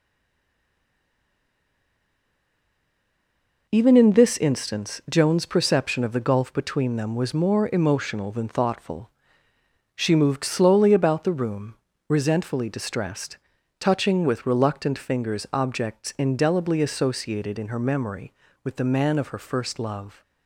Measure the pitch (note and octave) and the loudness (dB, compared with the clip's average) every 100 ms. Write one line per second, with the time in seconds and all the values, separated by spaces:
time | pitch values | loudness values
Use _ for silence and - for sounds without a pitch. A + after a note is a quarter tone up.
0 | _ _ _ _ _ _ _ _ _ _ | _ _ _ _ _ _ _ _ _ _
1 | _ _ _ _ _ _ _ _ _ _ | _ _ _ _ _ _ _ _ _ _
2 | _ _ _ _ _ _ _ _ _ _ | _ _ _ _ _ _ _ _ _ _
3 | _ _ _ _ _ _ _ G#3+ B3 B3+ | _ _ _ _ _ _ _ 4 8 8
4 | A3+ G3+ A#3+ - D#3 B2 - G#2 G2+ - | 8 8 4 4 0 0 -4 -8 -8 -14
5 | - E3 D#3 E3 - F3+ - D3 - - | -2 2 4 2 0 -2 2 0 0 -4
6 | A#2+ B2 A#2 C3 B2+ - - D3 B2+ A2+ | -2 -2 2 0 0 -6 -4 -2 -2 -2
7 | G#2+ A2+ B2 D#3 F3+ G#3 G#3+ F3+ D#3 C#3+ | -4 -4 -2 -2 0 0 0 0 2 0
8 | - A2 G2+ A2+ A2+ - A#2+ A#2 - E2 | -2 -8 -6 -6 -4 -2 -2 -4 -10 -12
9 | A2+ _ _ _ _ _ _ _ _ - | -14 _ _ _ _ _ _ _ _ -8
10 | - D#3+ C#3+ C3+ - - F#3 G3 G#3 G#3 | 2 4 4 0 -6 2 4 6 6 4
11 | E3+ D#3 F#3 D#3 A#2 G2+ G#2+ - _ _ | 4 0 -2 -2 -4 -6 -12 -18 _ _
12 | _ D3+ C#3 D#3+ - C3+ A#2 - - A#2+ | _ 0 2 0 -2 -4 -4 -6 -8 -6
13 | F#2+ G2+ - - _ _ _ _ G3 F#3 | -6 -8 -14 -16 _ _ _ _ 0 2
14 | - F#3 D#3+ A2+ C3 B2 C#3 - D3 C3+ | 0 0 0 0 0 2 2 0 -6 -6
15 | - B2+ A2+ G#2+ - C3+ C3 B2 A2+ - | -4 -4 -4 -6 -6 -4 -4 -4 -6 -6
16 | - - C3+ B2+ D3+ F3+ E3+ D#3+ D3 - | -14 -4 -2 0 0 0 -2 -2 -2 -2
17 | C3+ B2 - G#2 G#2 G#2 G#2 A#2+ B2 C#3+ | -2 -2 -6 -6 -6 -8 -6 -4 -2 -2
18 | A2+ G2 A2+ _ _ _ C3+ - B2+ C3 | -4 -8 -14 _ _ _ -12 -4 -2 0
19 | D3 D3+ C3 G#2+ - B2+ A#2+ - A2 G#2 | 0 -2 -4 -10 -6 -6 -6 -8 -8 -8
20 | G2+ - _ _ | -12 -20 _ _